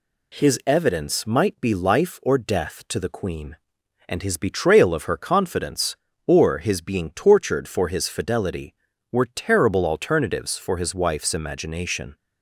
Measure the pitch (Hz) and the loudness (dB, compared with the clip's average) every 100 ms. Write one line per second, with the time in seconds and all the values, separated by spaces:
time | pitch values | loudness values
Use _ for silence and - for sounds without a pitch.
0 | _ _ _ - 147 131 - 156 156 85 | _ _ _ 2 2 2 0 2 2 -2
1 | 73 - 110 120 202 _ 120 98 92 117 | -4 -6 0 0 0 _ -2 0 2 2
2 | 175 - 127 135 107 95 73 - - 101 | 0 -4 0 0 0 -2 -4 -10 -8 -6
3 | 87 - 101 80 73 73 _ _ _ _ | -6 -6 -8 -6 -10 -16 _ _ _ _
4 | - 90 98 90 95 - 165 214 101 80 | -8 -6 -4 -4 -4 0 6 6 6 2
5 | - 85 - 180 180 92 73 - - - | -4 -6 0 0 0 -4 -6 -4 -6 -6
6 | _ _ - 175 101 71 85 92 85 95 | _ _ 4 6 6 2 -2 -2 -2 -4
7 | 80 - 196 202 - 76 67 - 87 87 | -4 0 6 6 4 -4 -4 -2 -2 -2
8 | - - 87 117 92 73 69 _ _ _ | -4 -6 -2 -2 -2 -6 -12 _ _ _
9 | _ 120 123 - - 226 123 92 85 78 | _ -2 -2 -4 0 2 4 2 0 -2
10 | - 156 104 67 - - - 87 87 95 | 0 0 0 -4 -6 -8 -4 -4 -4 -2
11 | 87 78 - 85 78 69 80 82 87 - | -2 0 -4 -4 -6 -8 -8 -6 -6 -6
12 | 64 - _ _ | -8 -16 _ _